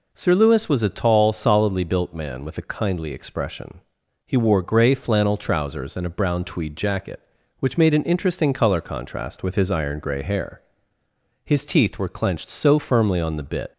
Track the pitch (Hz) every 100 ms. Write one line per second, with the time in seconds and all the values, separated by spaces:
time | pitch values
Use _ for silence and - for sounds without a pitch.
0 | _ - 180 185 220 226 - 131 107 -
1 | 120 110 107 107 120 107 107 92 85 90
2 | 90 82 76 64 76 - - - 107 90
3 | 78 65 - - - - - 85 _ _
4 | _ _ _ 131 110 101 87 113 120 135
5 | - 107 104 104 - 85 71 73 67 -
6 | 87 85 92 87 90 - 78 76 101 98
7 | - - _ _ _ _ 135 - 160 151
8 | - 175 185 - 147 131 113 90 - 67
9 | 64 - 60 - 92 98 92 85 73 76
10 | 76 69 73 101 69 - _ _ _ _
11 | _ _ _ _ - 147 - 160 104 -
12 | 95 - 107 85 - - 147 147 - 120
13 | 107 90 80 78 69 78 50